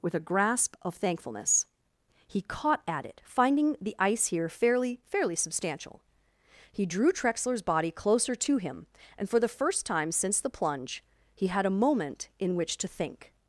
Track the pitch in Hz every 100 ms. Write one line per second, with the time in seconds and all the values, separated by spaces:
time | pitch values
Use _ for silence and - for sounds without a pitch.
0 | 170 165 156 190 208 247 - - 180 -
1 | 190 170 - 107 117 - - _ _ _
2 | _ _ _ 202 - - 302 302 - 156
3 | - - - - 254 285 302 - 202 -
4 | 196 220 - 170 165 - 240 247 254 247
5 | _ 403 254 165 165 - 175 139 - -
6 | _ _ _ _ _ - - - 190 175
7 | 285 381 240 226 247 240 180 160 165 -
8 | 208 233 247 240 - 277 165 127 - _
9 | - - 202 233 226 - 302 - - 170
10 | 156 170 190 208 269 - 160 139 127 -
11 | _ _ _ - 190 190 190 190 254 269
12 | 147 - - _ 185 175 160 - - -
13 | 156 - - _